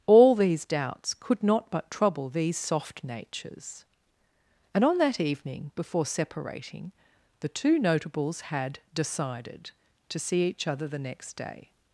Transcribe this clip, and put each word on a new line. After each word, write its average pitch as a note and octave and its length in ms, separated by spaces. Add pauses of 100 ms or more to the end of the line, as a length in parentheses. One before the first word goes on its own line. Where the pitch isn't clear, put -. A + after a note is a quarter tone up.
All A#3+ 300
these F#3 300
doubts - 480
could - 300
not G#3+ 280
but - 200
trouble D3 380
these D#3+ 280
soft - 460
natures; - 840 (880)
and G#3 100
on E4+ 140
that D4 220
evening, D3 560
before E3 300
separating, - 840 (500)
the D3+ 80
two D#4 300
notables D#3+ 600
had C#3 380 (140)
"decided" C3+ 800 (380)
to E3 100
see F3+ 260
each F3 220
other D3 200
the C#3+ 120
next - 340
day. - 380 (220)